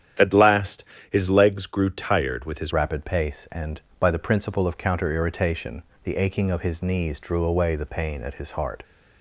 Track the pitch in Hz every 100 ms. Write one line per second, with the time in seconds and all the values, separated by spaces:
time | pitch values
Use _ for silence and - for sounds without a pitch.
0 | _ - 98 98 107 104 98 - - -
1 | - 101 95 98 104 98 92 101 98 -
2 | - 98 67 60 78 76 73 80 73 76
3 | - 90 76 - - 85 78 76 _ _
4 | 90 82 - 107 - 98 90 - 98 87
5 | 82 80 85 - 90 80 - 65 - _
6 | - 80 95 - 95 85 90 82 92 92
7 | 82 73 - 87 85 85 85 78 71 -
8 | 80 71 58 - 76 - 67 50 - _
9 | _ _